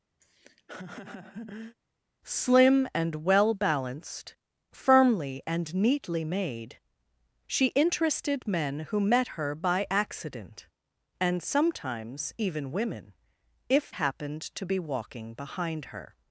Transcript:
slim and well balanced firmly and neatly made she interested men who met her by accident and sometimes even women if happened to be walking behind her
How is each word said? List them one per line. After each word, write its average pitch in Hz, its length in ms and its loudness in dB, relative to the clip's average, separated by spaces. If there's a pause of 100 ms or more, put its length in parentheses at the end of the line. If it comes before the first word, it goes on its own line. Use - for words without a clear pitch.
(2250)
slim 262 680 4
and 165 220 0
well 196 380 4
balanced 143 800 -4 (380)
firmly 220 760 6
and 165 280 -2
neatly 185 500 0
made 156 560 -4 (680)
she - 200 0 (100)
interested 294 720 0
men 151 400 -2
who 208 140 0
met 240 340 2
her 147 180 -2
by 180 360 0
accident 160 800 -4 (500)
and 180 240 0
sometimes 135 960 -2
even 156 320 -4
women 135 440 -6 (540)
if 277 240 4
happened 147 520 -4
to - 240 -8
be 190 140 0
walking 117 540 -6
behind 160 600 -6
her - 220 -12 (140)